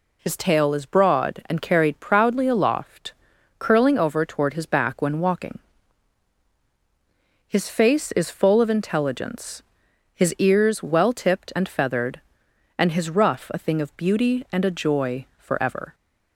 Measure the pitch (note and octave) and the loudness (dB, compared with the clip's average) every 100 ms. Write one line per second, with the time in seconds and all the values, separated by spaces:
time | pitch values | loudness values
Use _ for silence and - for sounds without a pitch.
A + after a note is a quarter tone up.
0 | _ _ F3 - F#3 D#3 D3 D3 C#3 F#3+ | _ _ -8 -4 0 2 2 0 0 4
1 | F#3+ C#3 B2 - - E3+ - E3+ D#3 C#3+ | 4 2 -2 -8 -6 -6 0 2 2 -2
2 | - G3+ A#3 B3 C4 A#3 C3 A#2+ - - | 0 2 2 0 0 2 0 -2 -8 -20
3 | - _ _ _ _ _ - A3+ C4 C4+ | -20 _ _ _ _ _ 2 4 4 2
4 | D#3+ D#3 D#3+ - C#3+ D3+ D#3+ D3 A#2+ - | 0 0 -4 -2 -2 -2 -2 0 0 -2
5 | D3 D3+ F3+ F3 - - _ _ _ _ | -4 -2 -2 -4 -8 -14 _ _ _ _
6 | _ _ _ _ _ _ _ _ _ _ | _ _ _ _ _ _ _ _ _ _
7 | _ _ _ _ _ G3+ - - A3+ D4 | _ _ _ _ _ -4 -2 2 4 2
8 | - - E3 - G3 G#3+ A3+ A3 - D#3 | -2 -4 -4 2 4 4 2 0 -2 -2
9 | C#3+ B2 - - - - _ _ _ _ | -2 -4 -10 -10 -14 -18 _ _ _ _
10 | _ _ F3 - F#3+ G3 A3 G#3+ D3+ D#3+ | _ _ -2 2 2 4 2 -2 -2 2
11 | G#3 B3 F#3 F#3 - - F#3+ - C3 B2+ | 2 0 -2 -2 -4 -6 -4 -2 -2 -2
12 | A#2+ - _ _ _ _ _ - F3 E3 | -6 -8 _ _ _ _ _ -2 0 0
13 | D#3+ E3+ G3+ B2+ - F3+ - D#3+ D3 - | -2 2 0 0 -8 -8 -4 -2 -4 -4
14 | E3+ G#3 B3 B3 - F#3 F#3+ E3+ D3+ C#3+ | -2 0 0 -2 -4 -2 -2 -2 -2 0
15 | C3 B2+ - _ _ - B2+ - - _ | -2 -6 -10 _ _ -2 -2 -4 -14 _
16 | _ _ _ | _ _ _